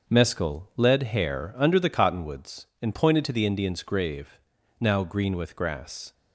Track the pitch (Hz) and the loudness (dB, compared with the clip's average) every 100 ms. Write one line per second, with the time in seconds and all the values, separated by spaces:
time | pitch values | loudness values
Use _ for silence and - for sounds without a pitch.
0 | _ 117 120 - 82 73 92 - 120 135 | _ 4 4 2 -4 -4 -10 2 2 4
1 | 123 110 80 67 82 120 147 185 175 - | 0 -2 -2 -4 -8 0 2 2 0 2
2 | 95 87 76 69 - - - _ 117 - | 2 2 -8 -10 -12 -20 -20 _ -6 2
3 | 160 156 143 117 104 98 98 90 - 98 | 2 2 0 -2 0 0 -2 -4 -4 -2
4 | 90 71 - _ _ _ _ _ 113 101 | -2 -4 -12 _ _ _ _ _ 0 0
5 | 87 101 98 90 82 - 85 71 - - | 0 -2 0 -2 -6 -4 -4 -4 -10 -16
6 | - _ _ | -18 _ _